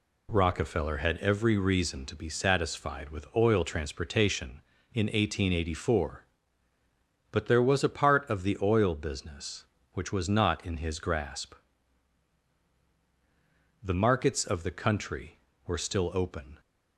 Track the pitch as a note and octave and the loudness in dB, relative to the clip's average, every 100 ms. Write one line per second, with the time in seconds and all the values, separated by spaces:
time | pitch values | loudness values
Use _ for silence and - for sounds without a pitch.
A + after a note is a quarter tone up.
0 | _ _ - G#2+ F2+ - D2+ E2+ D2+ D2 | _ _ -2 4 4 2 -2 -2 -2 0
1 | E2 E2+ G2+ G2+ A2+ G2+ F#2+ F#2 F2 C2+ | -2 0 0 2 2 2 4 2 0 -4
2 | C2 D#2 D#2+ - G2 F#2 D#2+ - - C#2+ | -12 -10 -10 0 2 2 0 -6 -8 -10
3 | D2 D#2 - A2+ A2+ G2+ E2 E2+ D2 - | -10 -12 -2 2 4 4 2 -4 -6 -8
4 | F2 A#2 G#2 - C2+ - _ _ _ A#2 | -2 2 2 0 -8 -14 _ _ _ -2
5 | G#2 A2 G#2 - F#2+ F2 E2 D#2+ - A2 | 0 0 0 0 0 0 -2 -4 0 0
6 | D2 - _ _ _ _ _ _ _ _ | 0 -8 _ _ _ _ _ _ _ _
7 | _ _ _ G#2+ - A#2+ B2 C#3 D3 - | _ _ _ -4 2 4 4 2 0 2
8 | C#3+ C#3 - G2+ F#2+ G2 G2+ A2 G2 D2 | 4 4 2 -2 0 0 2 4 2 0
9 | D2 C2+ - C#2 - - _ _ _ - | -6 -8 -12 -14 -14 -14 _ _ _ -8
10 | F2+ G2 F2+ G#2 G2 D#2+ F#2 D#2 E2 D#2 | -4 -4 0 2 2 0 -4 -6 -6 -6
11 | - D#2+ D2 - - - _ _ _ _ | -4 -4 -4 -10 -14 -18 _ _ _ _
12 | _ _ _ _ _ _ _ _ _ _ | _ _ _ _ _ _ _ _ _ _
13 | _ _ _ _ _ _ _ _ F#2 F2+ | _ _ _ _ _ _ _ _ -2 2
14 | A2 B2+ G#2+ - - F#2 F2+ - A2+ G#2 | 4 4 2 0 -2 -2 -4 -2 0 0
15 | - D2 D2+ _ _ _ - F2 - G2+ | -2 -10 -12 _ _ _ -6 -4 -2 -2
16 | F2 F#2 F2+ - C#2 D2 _ _ _ | 0 0 -2 -6 -14 -20 _ _ _